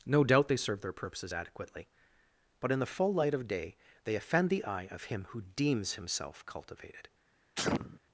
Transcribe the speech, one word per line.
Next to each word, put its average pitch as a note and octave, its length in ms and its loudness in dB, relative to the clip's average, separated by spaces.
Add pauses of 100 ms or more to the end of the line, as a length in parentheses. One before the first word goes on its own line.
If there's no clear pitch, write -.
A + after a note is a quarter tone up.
No D3 180 6
doubt C3+ 240 8
they C3+ 100 4
serve G2+ 240 -2
their F#2+ 120 -4
purposes - 400 -8
adequately, - 580 -8 (720)
but B2+ 100 0
in C3+ 80 4
the B2+ 60 2
full F#3+ 280 0
light D3 220 2
of B2+ 120 -6
day F#2 280 -4 (300)
they A2 100 0
offend E3+ 340 2
the F#3+ 140 2
eye F#2+ 280 -6
of F2 140 -10
him F#2+ 260 -4
who A2+ 120 -8
deems G#2+ 520 0
himself - 500 -8
cultivated. - 640 -14 (1040)